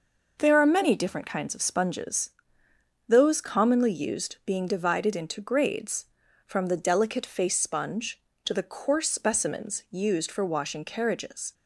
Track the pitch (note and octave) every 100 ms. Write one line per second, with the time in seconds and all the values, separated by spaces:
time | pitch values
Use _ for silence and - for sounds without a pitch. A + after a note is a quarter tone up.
0 | _ _ _ - D4+ D4+ D4 F4 F4+ E3+
1 | F3+ - - D#3 D3 - - - F3+ -
2 | - - - _ _ _ _ _ _ _
3 | - A#3 D4 D4+ - G3 A3+ B3 F#3+ F3
4 | - F#3+ - - - F#3+ F#3 G3 F3 E3+
5 | G#3 G3 D#3+ - G3+ C4+ B3+ - - -
6 | - _ _ _ _ G3 F#3 F3 F3 F3+
7 | A3 B3 - - F#3 - - D#3 C#3+ F#3+
8 | - - _ _ - G3 - - - D4+
9 | D#4 - G#3 A3 D#3 - G#3+ - _ F3+
10 | G#3 F3 D#3 - F#3+ D#3 C#3+ D#3 D3+ -
11 | A#3 F#3 - - - _